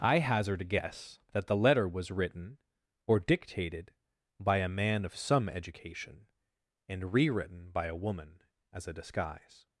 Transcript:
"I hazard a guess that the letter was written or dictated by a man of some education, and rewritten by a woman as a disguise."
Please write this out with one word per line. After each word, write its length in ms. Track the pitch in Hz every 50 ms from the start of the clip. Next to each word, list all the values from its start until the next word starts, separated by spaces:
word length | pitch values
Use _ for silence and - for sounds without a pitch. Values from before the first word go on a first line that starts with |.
"I 160 | - 117 139
hazard 460 | 175 156 127 120 107 101 101 98 90 92
a 20 |
guess 540 | 90 101 98 - 82 - - - - - _ _ _
that 140 | - 104 98
the 100 | - 104
letter 320 | 101 107 131 147 127 101
was 220 | 90 87 92 87 -
written 480 | 95 95 92 85 - 87 87 101 139 _ _ _ _ _ _ _ _ _ _
or 140 | - 110 104
dictated 760 | 92 - 165 - - - - 104 90 82 - 82 90 - _ _ _ _ _ _ _ _ _ _
by 180 | 98 98 98
a 120 | 98 95 90
man 360 | 92 98 101 107 107 104 98
of 100 | 90 -
some 320 | - - - 143 139 113
education, 800 | 95 - 90 87 - - - - 85 80 - - - 71 78 - _ _ _ _ _ _ _ _ _ _ _ _ -
and 240 | 95 95 92 92 95
rewritten 560 | 127 151 156 120 101 82 82 90 87 87 90
by 160 | 87 87 85
a 100 | 82 82
woman 460 | 85 95 110 101 85 78 76 82 - _ _ _ _ _ _ -
as 140 | 95 -
a 60 | 87 80
disguise." 760 | 82 - - - 104 85 80 80 - _ _ - - _ _ _ _